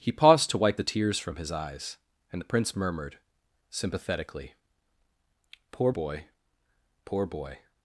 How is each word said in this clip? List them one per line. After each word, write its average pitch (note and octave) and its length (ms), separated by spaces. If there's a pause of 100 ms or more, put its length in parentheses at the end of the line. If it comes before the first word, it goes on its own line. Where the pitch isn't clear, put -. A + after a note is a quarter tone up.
He B2 100
paused D#3 380
to - 80
wipe G#2 220
the - 120
tears G#2+ 300
from E2 160
his D#2 160
eyes, D2+ 460 (340)
and F2+ 100
the - 100
prince A2+ 260
murmured, E2+ 420 (500)
sympathetically: D#2 880 (1160)
"Poor B2+ 180
boy! D2+ 380 (800)
Poor G2 180
boy!" D2 360 (240)